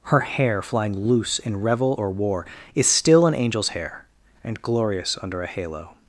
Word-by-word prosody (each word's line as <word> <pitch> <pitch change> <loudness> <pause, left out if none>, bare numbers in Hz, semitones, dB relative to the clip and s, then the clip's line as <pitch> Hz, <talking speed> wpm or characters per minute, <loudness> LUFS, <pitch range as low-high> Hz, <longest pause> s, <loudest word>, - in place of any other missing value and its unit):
Her - - +3
hair, 115 -8 -1
flying 105 0 -3
loose 120 -2 +2
in 105 -5 -6
revel 120 +4 +1
or 100 -2 -3
war, 95 -2 -3 0.3
is - - +3
still 165 +1 +7
an 160 - +2
angel's 115 -4 0
hair, - - -9 0.4
and 115 -2 -9
glorious 110 -6 -1
under 90 -2 -7
a - - -5
halo. 80 -3 -10
110 Hz, 180 wpm, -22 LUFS, 95-120 Hz, 0.4 s, still